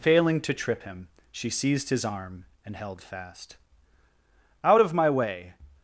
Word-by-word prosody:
Failing 160 -1 +4
to 145 -1 -2
trip 120 -4 -4
him, 90 -3 -16 0.2
she 115 - -7
seized 135 +4 -1
his 125 -3 0
arm 95 -4 -9 0.2
and 105 - -12
held 95 -3 -12
fast. 90 -2 -15 1.1
"Out 225 - +8
of 210 -7 +4
my 165 -3 +3
way!" 100 -10 -3
115 Hz, 155 wpm, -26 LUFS, 95-150 Hz, 1.1 s, Out